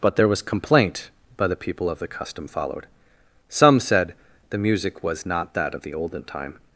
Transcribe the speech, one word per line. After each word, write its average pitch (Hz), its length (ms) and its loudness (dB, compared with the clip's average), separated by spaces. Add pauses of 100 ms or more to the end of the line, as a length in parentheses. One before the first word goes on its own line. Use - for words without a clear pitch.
But 104 140 2
there 110 120 6
was 101 140 2
complaint - 720 0 (260)
by 98 100 0
the 87 80 0
people 90 340 -6
of 82 100 -6
the 85 80 -8
custom - 400 -12
followed. 71 400 -8 (640)
Some 143 300 6
said 92 340 0 (360)
the - 80 -4
music 101 460 -2
was 82 220 -4
not 87 280 -4
that 80 220 -4
of 67 100 -10
the 73 120 -10
olden 80 280 -6
time. 71 340 -12 (200)